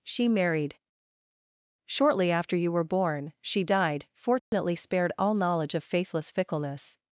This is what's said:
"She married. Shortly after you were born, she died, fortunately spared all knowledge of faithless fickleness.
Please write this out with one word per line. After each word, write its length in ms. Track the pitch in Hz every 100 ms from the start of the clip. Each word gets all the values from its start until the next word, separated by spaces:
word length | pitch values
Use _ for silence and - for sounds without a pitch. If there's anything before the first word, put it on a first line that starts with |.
"She 240 | - - 240
married. 480 | 214 175 160 147 - _ _ _ _ _ _ _ _ _ _
Shortly 460 | - - 285 190 175
after 240 | 170 175
you 160 | 175 170
were 140 | 170
born, 480 | 165 185 180 147 147 _
she 220 | - 202
died, 440 | 175 196 170 147 -
fortunately 640 | _ - 247 _ 202 175
spared 360 | 175 - 185 175 -
all 160 | 196
knowledge 420 | 214 180 170 151
of 80 | 165
faithless 480 | - 180 185 160 -
fickleness. 680 | - 180 151 143 143 - - _